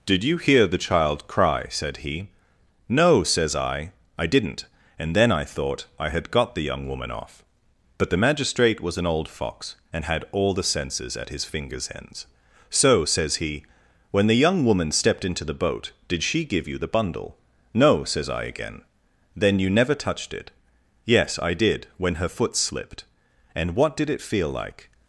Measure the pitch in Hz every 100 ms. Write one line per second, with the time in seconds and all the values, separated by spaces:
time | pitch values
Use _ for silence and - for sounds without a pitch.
0 | - 95 123 165 - 135 98 87 - 90
1 | 78 73 - - 87 65 - - 76 69
2 | 73 76 101 _ _ _ _ _ - 127
3 | 175 135 78 - 78 71 65 69 85 _
4 | _ - 82 131 92 - - _ _ -
5 | 80 90 117 85 69 - 69 69 - _
6 | 76 80 80 117 120 - 71 67 67 65
7 | 60 57 - - _ _ _ _ _ _
8 | 95 87 123 147 131 - 117 107 85 90
9 | 87 80 80 - 62 - - - _ 82
10 | 76 80 - 101 98 92 85 80 67 -
11 | 62 58 - 71 - 78 69 64 - -
12 | - - - _ _ _ _ - 135 110
13 | 76 - 76 - 80 73 _ _ _ _
14 | _ 98 104 117 156 190 120 95 78 -
15 | 113 98 95 85 78 71 87 60 - _
16 | _ 87 - 160 156 90 73 67 78 113
17 | 101 60 50 - _ _ _ 110 143 90
18 | 67 82 67 60 60 - 55 - _ _
19 | _ _ _ 92 101 98 95 104 123 147
20 | 101 - - - - _ _ _ _ _
21 | - 113 73 - 82 85 107 73 - -
22 | 90 82 87 - 113 - - 62 - -
23 | - _ _ _ _ 82 87 90 156 147
24 | 151 139 - 104 78 64 50 - - _